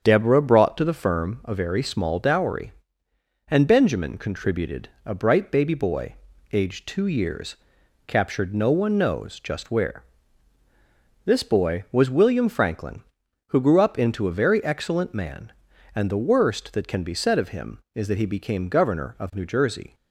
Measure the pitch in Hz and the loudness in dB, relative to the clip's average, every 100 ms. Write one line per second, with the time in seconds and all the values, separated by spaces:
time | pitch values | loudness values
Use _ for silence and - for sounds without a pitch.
0 | 110 107 113 135 143 113 104 - 160 160 | 6 4 6 2 6 6 6 2 -4 -2
1 | 101 85 85 120 - 98 85 98 139 - | -2 0 -2 -8 -8 -6 -2 -2 -2 -4
2 | 82 87 135 165 147 58 - - _ _ | -2 0 0 0 -2 -6 -10 -18 _ _
3 | _ _ _ _ _ 147 143 240 240 104 | _ _ _ _ _ 2 6 6 6 2
4 | 76 - 110 92 101 87 82 65 - _ | -4 -6 -8 -2 -2 -2 -4 -8 -12 _
5 | - 90 110 165 196 139 147 151 95 73 | -10 -2 2 2 2 -2 0 -2 -2 -2
6 | 62 - - _ _ 104 95 - - - | -6 -14 -20 _ _ -2 -2 -6 -8 -4
7 | 196 139 85 - - - _ _ _ _ | -2 -2 -2 -6 -12 -16 _ _ _ _
8 | - 113 98 - 92 104 110 165 208 208 | -2 0 0 -2 -4 0 2 2 0 0
9 | 156 67 - - - 76 - 113 90 - | 0 -2 -8 -14 -8 -8 -2 -2 -2 -6
10 | _ _ _ _ _ _ _ _ _ _ | _ _ _ _ _ _ _ _ _ _
11 | _ _ - 247 - 104 85 87 - 120 | _ _ 0 0 4 2 2 -2 -2 2
12 | 131 135 220 247 240 - 98 78 69 - | 2 4 4 4 0 0 0 -2 -10 -14
13 | _ _ _ _ _ 135 131 170 214 - | _ _ _ _ _ 2 4 4 4 2
14 | 117 - 98 87 135 214 - 151 - 170 | -2 0 -4 0 0 0 -2 -6 -4 -4
15 | 180 104 80 - 113 _ _ _ - 110 | -4 -6 -8 -10 -16 _ _ _ -10 -4
16 | 101 101 135 254 160 - - 107 - 95 | -2 -2 0 2 2 -2 -8 -8 -4 -6
17 | 85 85 240 202 95 85 57 55 _ 117 | -4 -4 -2 -2 -2 -10 -12 -14 _ -8
18 | 104 101 107 98 - 101 90 147 160 82 | -4 -2 -2 -4 -4 -4 0 0 0 -2
19 | 67 - 92 98 87 120 135 - 50 _ | -8 -10 -10 -8 -4 -2 -2 -4 -16 _
20 | _ | _